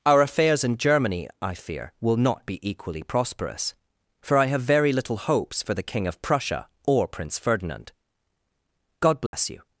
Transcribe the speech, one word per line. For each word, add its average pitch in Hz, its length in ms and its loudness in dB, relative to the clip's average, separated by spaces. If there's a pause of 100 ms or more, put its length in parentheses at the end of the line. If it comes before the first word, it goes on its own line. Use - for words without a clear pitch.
Our 143 200 6
affairs 156 400 2
in 120 140 0
Germany, 120 500 2 (160)
I 92 100 -4
fear, 67 480 -10
will 113 160 2
not 123 300 0
be 95 200 -6
equally 85 360 -6
prosperous; - 720 -6 (440)
for - 160 0
I 135 120 4
have 135 260 0
very 147 200 4
little 127 240 -2
hopes - 440 -2
for 107 140 -4
the - 180 -6
King 98 140 -2
of - 160 -6
Prussia 127 420 -2 (220)
or 123 200 4
Prince - 300 -8
Ferdinand. 87 540 -4 (1080)
God 160 220 2
bless - 280 -6
you. 90 120 -14 (200)